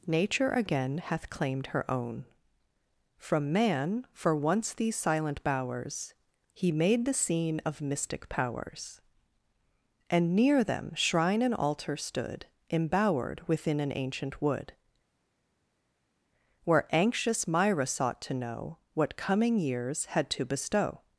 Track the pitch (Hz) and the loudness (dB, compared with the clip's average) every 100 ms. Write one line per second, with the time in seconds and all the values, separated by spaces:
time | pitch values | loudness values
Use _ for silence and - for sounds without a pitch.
0 | - 160 208 - 262 254 196 143 131 147 | 0 2 2 2 2 0 0 0 0 -4
1 | - 160 - - 139 135 131 147 - 131 | -2 -4 -4 -4 -2 -2 -2 -4 -2 -2
2 | 120 117 131 _ _ _ _ _ _ _ | -4 -8 -12 _ _ _ _ _ _ _
3 | _ _ - 160 143 180 233 143 147 226 | _ _ 0 0 2 2 4 2 0 -2
4 | 254 - 175 156 147 202 - - 226 - | -6 -2 2 2 4 2 0 -2 -2 0
5 | 170 156 156 143 151 135 127 123 123 - | 0 2 0 -2 -2 -2 -2 -4 -6 -10
6 | - _ _ _ _ - 180 151 170 240 | -12 _ _ _ _ -2 0 2 4 4
7 | 247 262 - 170 165 156 160 147 143 143 | 2 0 0 0 0 -2 -4 -4 -4 -4
8 | - - - - 123 120 - - - - | -6 -8 -6 -4 -2 -4 -10 -12 -16 -18
9 | _ _ _ _ _ _ _ _ _ _ | _ _ _ _ _ _ _ _ _ _
10 | _ 170 170 185 262 285 220 127 - 160 | _ 2 4 4 6 4 2 -2 -4 -4
11 | - 170 170 214 247 - 147 147 - 143 | 0 2 2 2 0 0 0 -2 -4 -6
12 | - - 113 - - _ _ 165 160 185 | -4 -4 -4 -8 -14 _ _ -2 2 2
13 | 214 147 - - - 160 - 147 143 - | 2 2 -2 -6 -2 0 0 0 0 -2
14 | 131 - 135 - 147 120 - - _ _ | -4 -6 -8 -2 -2 -2 -6 -20 _ _
15 | _ _ _ _ _ _ _ _ _ _ | _ _ _ _ _ _ _ _ _ _
16 | _ _ _ _ _ _ - 156 - 156 | _ _ _ _ _ _ 4 4 4 2
17 | 214 - 233 226 - 165 202 175 127 - | 2 2 -2 -2 0 2 2 2 -2 0
18 | 127 - - 131 120 113 - 160 _ - | -2 -2 -6 -4 -4 -8 -10 -12 _ 0
19 | 151 - - 202 233 226 147 123 120 151 | 0 -2 0 2 4 2 0 -2 -4 -6
20 | - 170 139 - 123 139 - 208 175 - | -2 -2 -2 -4 -4 -4 -2 0 0 -6
21 | _ | _